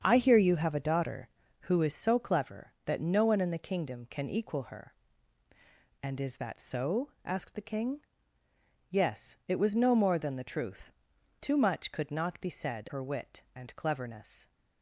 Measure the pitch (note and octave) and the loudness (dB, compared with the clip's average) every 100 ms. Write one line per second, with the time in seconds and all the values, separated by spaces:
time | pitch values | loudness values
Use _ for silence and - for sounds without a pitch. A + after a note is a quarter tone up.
0 | F3 B3 C4 A#3 F#3 E3+ E3 D3 D3+ E3 | 6 4 8 8 8 4 0 0 0 0
1 | D#3 G#2 - _ _ _ - F3+ D#3 - | 0 -8 -14 _ _ _ 0 2 2 2
2 | - A#3+ - E3 C3 G2+ - _ - D3+ | 2 2 2 0 0 -10 -18 _ -4 -2
3 | D#3+ G3 A3 G#3 F3+ E3 - F#3 C#3+ A#2+ | 2 2 4 2 0 -4 -4 -4 -4 -8
4 | A#2+ - C#3 A3+ - D3 B2 G#2 - _ | -8 -6 -2 -4 -2 -6 -6 -12 -16 _
5 | _ _ _ _ _ _ - _ _ _ | _ _ _ _ _ _ -20 _ _ _
6 | C#3 C3+ C3+ - A#2 - - B2 C3+ G#3 | -8 -4 -4 -4 -6 -2 0 0 0 0
7 | C#4+ _ - F#3 - - - A3 A#3 D4 | -2 _ -6 -6 -6 -10 -6 -4 -4 -6
8 | _ _ _ _ _ _ _ _ _ G3 | _ _ _ _ _ _ _ _ _ 0
9 | D#3 G#2+ - - - F3+ G#3 G#3+ B3 A#3+ | 0 -2 -8 -8 -4 0 2 4 4 6
10 | G3 E3+ D3+ C3 - D#3+ A2+ - - _ | 4 2 -2 -4 -6 -4 -4 -8 -20 _
11 | _ _ _ _ - D4 A3 E3 - - | _ _ _ _ 0 4 4 2 -6 -4
12 | D3+ D3+ E3+ - F#3 - D3 A2+ G#2+ C#3 | -4 -2 -4 -4 -6 -4 -4 -6 -6 -8
13 | C3 C#3 - - _ B2+ B2 - D#3 C#3 | -4 -6 -6 -18 _ -16 -14 -6 -4 -2
14 | A#2+ A2+ - - - _ _ _ | -6 -8 -10 -10 -12 _ _ _